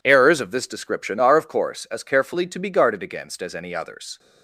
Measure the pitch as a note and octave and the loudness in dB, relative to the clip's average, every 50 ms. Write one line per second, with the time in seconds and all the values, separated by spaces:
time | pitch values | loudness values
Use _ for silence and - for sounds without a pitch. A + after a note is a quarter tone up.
0 | _ C3 C#3 C3+ B2+ D3+ E3+ C#3+ A#2 F2+ G2+ B2+ - - A2 - - - G2+ - | _ 6 6 6 6 6 4 2 -2 -6 -6 -8 -6 -6 -12 -14 -6 -6 -6 -6
1 | - - F#2+ A2 B2+ B2+ D3 D#3+ D#3 - - A#2 E2+ C2 A#1 - - _ A2 A#2 | -4 -8 -2 2 4 4 4 4 2 4 4 4 4 4 -2 -10 -12 _ -10 -12
2 | - - C#3 C3+ C3 - - F3 F3+ F3+ - F3+ F#3 G#3 F3+ G3 D3 A#2+ G#2+ F#2 | -6 0 0 0 0 0 -4 -6 -6 -6 -6 -8 -8 -2 2 4 2 2 2 -2
3 | - F2 - D#2 C#2 D2 - - F#2 F2 E2+ E2+ F2 F2+ F2 E2 D2+ - - - | -10 -10 -10 -12 -12 -12 -10 -10 -10 -10 -8 -10 -10 -8 -8 -8 -8 -8 -14 -16
4 | - - - _ _ _ _ _ | -16 -16 -18 _ _ _ _ _